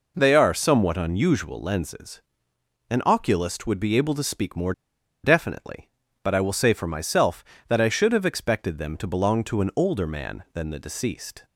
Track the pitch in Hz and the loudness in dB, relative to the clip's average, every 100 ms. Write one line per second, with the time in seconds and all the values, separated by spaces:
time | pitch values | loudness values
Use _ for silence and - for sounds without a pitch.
0 | _ - 139 151 110 82 - 135 92 85 | _ 2 6 8 6 2 2 4 4 0
1 | 82 92 170 147 71 60 71 101 78 - | -2 0 2 2 -2 -8 -4 -4 -4 -12
2 | - - _ _ _ _ _ _ _ 123 | -18 -20 _ _ _ _ _ _ _ -2
3 | - 226 - 92 87 - - 98 104 113 | 2 0 2 0 0 -6 -4 -2 0 0
4 | 147 143 143 - 95 85 87 95 _ _ | 0 -4 -6 -6 -6 -4 -4 -4 _ _
5 | _ _ - 165 - - - - - _ | _ _ 2 2 2 -10 -14 -18 -18 _
6 | _ _ 98 95 95 - 123 107 90 78 | _ _ 0 0 0 2 2 2 -2 -4
7 | - 185 107 - _ - _ 113 113 - | -2 2 2 0 _ -20 _ 2 2 2
8 | 214 226 185 - - 110 98 78 76 78 | 2 2 -2 -4 -2 -2 -2 -6 -8 -6
9 | 98 92 98 110 110 107 98 - 185 127 | -4 0 0 0 -2 -2 -2 0 -2 -2
10 | 80 76 58 52 - 85 78 73 - - | -4 -6 -8 -12 -12 -8 -8 -8 -10 -6
11 | 123 - - - _ | -6 -6 -14 -18 _